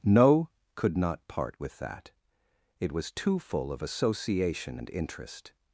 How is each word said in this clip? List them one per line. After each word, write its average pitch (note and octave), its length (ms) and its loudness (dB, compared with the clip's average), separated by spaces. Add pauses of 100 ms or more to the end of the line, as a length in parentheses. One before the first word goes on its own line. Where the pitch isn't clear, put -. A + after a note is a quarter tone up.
No, C3+ 460 8 (260)
could F2 220 0
not F2 300 0
part - 320 -6
with C#2+ 200 -8
that. G1+ 320 -12 (680)
It E2+ 120 -4
was D#2+ 200 -6
too F#3+ 280 -2
full C#2+ 340 -6
of C2+ 120 -8
association F#2 960 -4
and A#1+ 160 -12
interest. - 640 -10 (200)